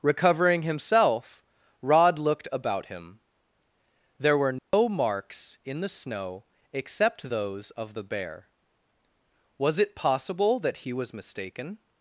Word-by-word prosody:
Recovering 175 +3 +4
himself, 160 - +2 0.4
Rod 160 +5 +6
looked 150 0 -1
about 125 -8 -3
him. 90 +1 -15 1.0
There 150 +1 +4
were 135 -2 +1
no 200 - +2
marks 100 - -3
in 135 +5 -8
the 200 - -3
snow 100 - -2 0.3
except 140 - 0
those 105 -3 -5
of 110 -2 -10
the 110 - -8
bear. 95 - -8 1.1
Was 150 +6 +1
it 205 -1 +2
possible 190 - +1
that - - -3
he 125 - -8
was 125 -2 -5
mistaken? 125 - -8
140 Hz, 125 wpm, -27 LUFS, 110-175 Hz, 1.1 s, Rod